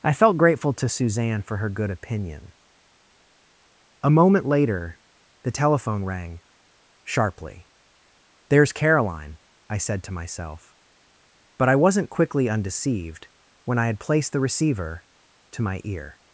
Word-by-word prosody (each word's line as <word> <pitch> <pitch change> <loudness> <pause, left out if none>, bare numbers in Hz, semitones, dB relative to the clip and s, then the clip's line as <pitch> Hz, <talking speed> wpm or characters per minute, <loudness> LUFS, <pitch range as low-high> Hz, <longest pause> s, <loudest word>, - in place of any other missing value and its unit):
I 155 - +3
felt 210 +5 +5
grateful 160 -3 +4
to 130 +1 -3
Suzanne 115 -2 -1
for 105 +1 -7
her 110 +2 -3
good 105 +1 -4
opinion. 90 - -9 1.5
A 140 - +3
moment 175 +4 +6
later, 110 -13 0 0.4
the 125 - -4
telephone 120 -7 0
rang, 90 -3 -8 0.6
sharply. - - -4 0.8
"There's 145 -1 +6
Caroline," 95 - +1 0.3
I 105 - -4
said 100 -2 -3
to 95 - -12
myself; 85 -2 -11 0.8
but 130 - +3
I 130 - +6
wasn't 190 +5 +4
quickly 145 -6 0
undeceived 100 - -4 0.4
when 125 -1 -1
I 115 0 +1
had 110 -3 -3
placed 155 -2 0
the 140 - -1
receiver 120 - -2 0.5
to - - -7
my 95 -4 -4
ear. 95 -7 -10
115 Hz, 130 wpm, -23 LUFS, 95-145 Hz, 1.5 s, moment